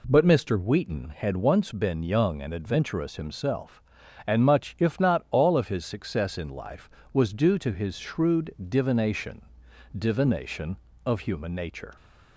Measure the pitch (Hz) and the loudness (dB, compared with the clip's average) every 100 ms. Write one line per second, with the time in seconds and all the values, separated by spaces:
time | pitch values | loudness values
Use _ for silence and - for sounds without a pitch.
0 | - 143 170 156 - 107 95 143 - 73 | 6 6 8 6 4 -2 2 0 0 -8
1 | 64 76 104 92 113 196 185 104 95 80 | -8 -4 -2 2 4 2 0 -2 -2 -2
2 | 82 107 104 76 71 82 80 139 - 90 | 0 2 2 -2 -6 -8 -2 0 0 -4
3 | 73 - 78 - 139 117 - - _ - | -6 -8 -10 -6 -4 -4 -10 -20 _ -20
4 | - - - 117 131 143 - - 170 - | -20 -12 0 4 6 4 0 -2 -2 2
5 | 185 170 - 123 160 160 107 95 - 104 | 0 0 0 2 4 2 0 -6 -6 -12
6 | - 120 98 - 78 67 104 - - - | -6 -2 -2 -4 -8 -10 -12 -16 -18 -20
7 | - 135 117 107 165 196 127 92 101 - | -4 0 0 2 2 2 -2 -2 -4 -6
8 | - - 165 165 160 - 90 127 131 120 | -10 -2 2 2 -2 -10 -2 0 2 2
9 | 107 101 - - - - - - - 95 | 2 -2 -8 -14 -20 -20 -20 -20 -14 -4
10 | 113 107 139 85 - - 78 98 - - | -2 2 2 0 -4 -8 -6 -8 -12 -10
11 | 127 113 - 87 82 87 85 - - - | -4 -2 -2 -4 -4 -6 -6 -10 -16 -18
12 | - _ - | -20 _ -20